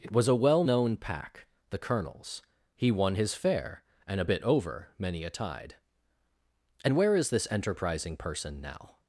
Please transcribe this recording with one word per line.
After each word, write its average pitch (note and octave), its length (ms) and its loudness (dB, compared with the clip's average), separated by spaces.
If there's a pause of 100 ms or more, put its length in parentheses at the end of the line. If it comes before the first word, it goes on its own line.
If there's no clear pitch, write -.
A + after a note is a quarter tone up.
It - 100 -12
was A2+ 160 4
a C3 80 6
well C#3+ 280 6
known B2 360 4
pack, - 500 -10 (240)
the G2+ 80 -4
Colonel's. - 600 -4 (360)
He B2 160 4
won F#2+ 240 2
his G#2 200 0
fare, G#2+ 480 -2 (240)
and G2 140 -2
a F2+ 60 0
bit F#2+ 180 0
over, G2+ 460 0 (100)
many F2+ 240 -4
a E2 60 -6
tide." - 480 -10 (1040)
"And C3+ 140 2
where G#3 180 4
is E3 140 2
this A2+ 200 0
enterprising E2+ 680 -2
person D2 440 -8
now?" - 360 -14 (120)